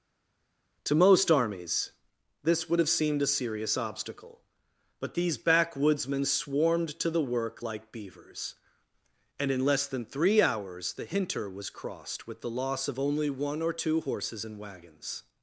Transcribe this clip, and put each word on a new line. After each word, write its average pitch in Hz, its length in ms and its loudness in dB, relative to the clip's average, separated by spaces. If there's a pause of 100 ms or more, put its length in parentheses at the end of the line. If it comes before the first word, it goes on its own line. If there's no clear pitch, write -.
(840)
To 147 100 2
most 185 340 8
armies 104 600 0 (500)
this 160 280 0
would 170 100 4
have 160 100 2
seemed 147 320 2
a 143 40 2
serious 110 500 -2
obstacle, 107 640 -6 (580)
but 131 160 -4
these 170 240 0
backwoodsmen 143 880 2
swarmed 160 760 0
to 170 100 0
the 160 120 2
work 120 420 -2
like 110 300 -6
beavers, 92 640 -10 (840)
and 135 100 0
in 131 160 0
less 139 220 2
than 123 180 -4
three 196 360 4
hours 101 520 -2
the 123 120 -8
hinter 117 460 -2
was 98 220 -8
crossed - 560 -10
with 113 140 -8
the 120 100 -4
loss 131 380 -2
of 127 100 -4
only 147 320 0
one 143 320 -4
or 165 100 0
two 160 280 0
horses 110 440 -4
and 107 140 -8
wagons. 87 680 -12 (180)